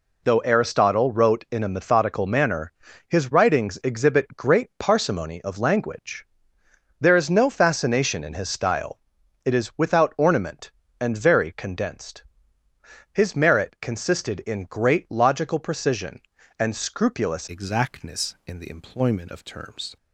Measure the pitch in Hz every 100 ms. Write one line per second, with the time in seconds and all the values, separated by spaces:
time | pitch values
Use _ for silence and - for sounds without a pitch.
0 | _ _ - 117 127 117 120 - 101 101
1 | 131 110 113 110 - 113 104 92 - 117
2 | 107 - 95 123 139 82 80 _ - -
3 | _ 170 127 156 233 147 104 - 135 113
4 | 147 139 - - 123 190 254 _ - 220
5 | - 90 80 85 98 95 123 208 - -
6 | - - _ _ _ _ _ _ _ _
7 | 160 180 147 185 269 - 170 156 127 123
8 | 139 92 76 80 92 - 95 82 - -
9 | _ _ _ _ 135 123 107 - 156 170
10 | 156 - 156 151 85 - - _ _ _
11 | 120 110 143 147 80 - 101 92 98 -
12 | - - - _ _ _ _ _ _ -
13 | _ - 208 143 160 120 90 _ - 113
14 | - 180 - 92 - 104 90 110 120 165
15 | _ 113 120 139 160 160 - 160 143 110
16 | 87 - _ _ _ _ 113 104 - -
17 | 233 - 98 80 - 87 95 107 123 -
18 | 82 80 - - - 90 85 82 - 123
19 | 127 101 87 85 - - 80 - - -
20 | _